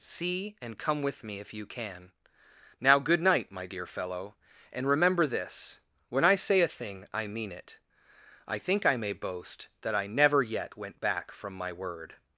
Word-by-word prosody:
See 180 Hz, +4 st, -4 dB
and 115 Hz, -4 st, -10 dB
come 150 Hz, -2 st, 0 dB
with 140 Hz, -2 st, -3 dB
me 105 Hz, -2 st, -7 dB
if 100 Hz, -, -13 dB
you 105 Hz, -1 st, -8 dB
can. 95 Hz, -6 st, -9 dB, 0.7 s
Now, 135 Hz, +2 st, +9 dB
good 160 Hz, +5 st, +3 dB
night, 185 Hz, -, +4 dB
my 95 Hz, -1 st, -8 dB
dear 90 Hz, -1 st, -7 dB
fellow, 90 Hz, +3 st, -6 dB, 0.4 s
and 130 Hz, +2 st, -3 dB
remember 170 Hz, +4 st, +5 dB
this, 130 Hz, -, -5 dB, 0.3 s
when 135 Hz, +5 st, +1 dB
I 175 Hz, +3 st, +9 dB
say 195 Hz, 0 st, +4 dB
a 170 Hz, -, +6 dB
thing 100 Hz, -9 st, -10 dB
I 110 Hz, -1 st, -2 dB
mean 105 Hz, -1 st, -6 dB
it. 90 Hz, -, -14 dB, 0.7 s
I -, -, -2 dB
think 200 Hz, +3 st, 0 dB
I 135 Hz, -, +5 dB
may 105 Hz, -3 st, -2 dB
boast 90 Hz, -2 st, -8 dB
that 110 Hz, -, -2 dB
I 100 Hz, -1 st, +1 dB
never 145 Hz, +6 st, +6 dB
yet 115 Hz, -3 st, -4 dB
went -, -, -10 dB
back -, -, -1 dB
from 100 Hz, -1 st, -10 dB
my 90 Hz, -1 st, -5 dB
word." 85 Hz, -2 st, -8 dB
115 Hz, 190 wpm, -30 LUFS, 95-150 Hz, 0.7 s, Now